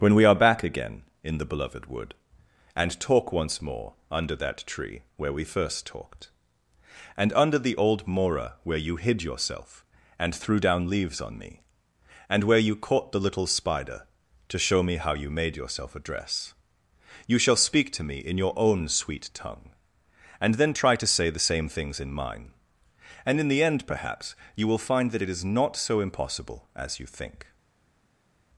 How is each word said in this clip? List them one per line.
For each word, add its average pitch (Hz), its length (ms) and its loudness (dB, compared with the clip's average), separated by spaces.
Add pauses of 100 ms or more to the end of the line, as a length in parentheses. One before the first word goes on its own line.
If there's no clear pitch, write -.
When 104 140 8
we 110 100 10
are 104 80 10
back 113 300 6
again 57 400 -6 (200)
in 78 140 -4
the 73 80 -4
beloved 65 400 -8
wood, 60 300 -10 (600)
and 85 240 -2
talk - 320 2
once 80 300 -2
more 57 320 -8 (160)
under 80 260 -2
that 67 300 -6
tree 58 380 -10 (120)
where 73 160 -4
we 73 120 -4
first - 420 -4
talked, - 460 -16 (840)
and 104 180 2
under 147 260 4
the 123 160 0
old 107 320 2
mora, 90 460 0 (100)
where 80 160 0
you 80 160 -2
hid 101 260 0
yourself - 640 -8 (320)
and 87 160 -2
threw 107 260 0
down 90 300 2
leaves 95 320 -2
on 55 160 -10
me, 52 240 -18 (720)
and 101 140 4
where 113 120 8
you 107 180 4
caught - 360 0
the 101 80 0
little 95 260 0
spider 69 640 -4 (420)
to - 80 -4
show 92 240 4
me 90 140 0
how 80 180 -2
you 73 160 -6
made 80 260 -2
yourself 67 400 -10
a 71 40 -10
dress, - 560 -8 (720)
you 120 100 4
shall 120 240 4
speak - 300 2
to - 120 -8
me 71 140 -6
in 90 220 -4
your 92 180 0
own 101 320 2
sweet - 460 -4
tongue, - 340 -14 (720)
and 110 140 2
then 151 180 2
try 131 220 4
to 113 100 -6
say 85 240 2
the 78 180 -2
same 80 220 0
things 73 300 -6
in 69 120 -8
mine... 60 380 -8 (760)
And 139 160 0
in 151 100 0
the 139 120 2
end, 156 240 2
perhaps, - 500 -8 (200)
you 107 120 0
will 110 120 2
find 127 320 0
that 110 100 -2
it 95 80 -2
is 90 160 -6
not 120 300 0
so - 240 0
impossible 71 680 -6 (100)
as - 240 -8
you 64 60 -12
think." - 460 -14 (1080)